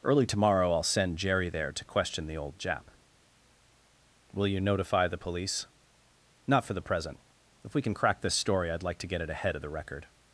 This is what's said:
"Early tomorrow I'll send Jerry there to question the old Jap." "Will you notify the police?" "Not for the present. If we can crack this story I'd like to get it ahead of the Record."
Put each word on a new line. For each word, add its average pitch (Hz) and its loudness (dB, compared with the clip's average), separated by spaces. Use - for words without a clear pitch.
"Early 139 6
tomorrow 101 4
I'll 82 2
send 92 0
Jerry 92 0
there 80 -2
to - -10
question 90 -2
the 78 -6
old 71 -8
Jap." - -4
"Will 101 0
you 98 0
notify 95 2
the 87 -4
police?" 90 -6
"Not 131 4
for 107 -6
the 90 -4
present. 82 -4
If - -14
we 147 0
can 110 -2
crack 107 2
this 95 0
story 92 0
I'd 82 -4
like 87 -4
to 92 -10
get 87 -4
it 78 -6
ahead 80 -2
of 76 -8
the 76 -10
Record." 76 -10